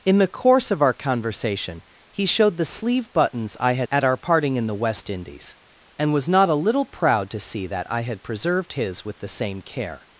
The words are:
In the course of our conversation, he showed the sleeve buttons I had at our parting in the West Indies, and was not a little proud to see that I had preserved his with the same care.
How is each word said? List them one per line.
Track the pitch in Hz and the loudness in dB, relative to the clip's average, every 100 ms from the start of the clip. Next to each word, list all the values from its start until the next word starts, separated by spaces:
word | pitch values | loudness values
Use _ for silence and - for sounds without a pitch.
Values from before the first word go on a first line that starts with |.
In | 190 196 | 4 4
the | 190 | 4
course | - 254 254 - | 4 4 4 4
of | 165 | 2
our | 139 | 2
conversation, | 117 139 123 110 104 113 101 - 85 - _ _ | 2 -2 0 -2 -4 -4 -4 -6 -10 -16 _ _
he | - | -4
showed | 196 - 214 170 | -2 4 2 2
the | |
sleeve | 165 - 226 247 226 | -4 -4 -2 -2 0
buttons | 165 139 120 110 - | 0 2 0 -6 -2
I | 127 | 0
had | 127 127 | 0 0
at | 139 | 2
our | 127 127 | 2 0
parting | - 165 143 131 | 2 2 2 0
in | 113 | -2
the | |
West | 104 113 107 - | -2 -2 -2 -6
Indies, | 92 87 71 - - _ _ _ - | -8 -8 -16 -20 -20 _ _ _ -2
and | 151 | 0
was | 147 135 | 0 4
not | 185 190 | 4 4
a | |
little | 151 185 262 262 | 2 2 0 -2
proud | - 160 110 98 | 0 2 2 0
to | 107 | -8
see | - 107 90 | -8 -8 -4
that | 92 - | -6 -4
I | 117 | -4
had | 117 107 | -4 -8
preserved | - 107 165 180 180 | -8 -4 -2 -2 -4
his | - 104 90 | -4 -4 -4
with | 107 - | -10 -10
the | 101 | -12
same | - 107 98 | -6 -6 -6
care. | - - 92 73 _ | -10 -8 -8 -10 _